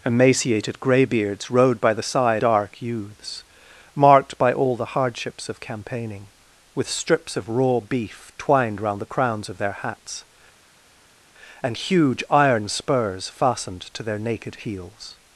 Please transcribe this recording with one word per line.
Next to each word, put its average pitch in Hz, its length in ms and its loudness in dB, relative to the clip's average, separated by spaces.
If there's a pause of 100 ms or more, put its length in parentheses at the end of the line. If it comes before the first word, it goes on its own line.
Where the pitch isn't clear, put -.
Emaciated 123 760 2
greybeards 123 720 0
rode 123 280 4
by 113 140 4
the 104 80 -4
side 117 420 0
dark 107 420 0
youths, 110 640 -10 (520)
marked 143 420 6
by 127 140 2
all 127 240 0
the 110 100 -6
hardships 127 640 -6
of 107 100 -12
campaigning, 107 680 -12 (480)
with 127 120 -4
strips - 480 -2
of 113 140 -8
raw 123 300 0
beef 107 580 -8
twined 117 420 0
round 104 220 -4
the - 40 -8
crowns 113 440 -2
of 92 80 -12
their 101 240 -4
hats, - 420 -6 (1400)
and 117 140 -2
huge 151 520 2
iron 131 400 4
spurs 107 680 -2
fastened 113 480 -2 (100)
to - 100 -12
their 107 160 -6
naked 110 380 -6
heels. - 600 -12 (180)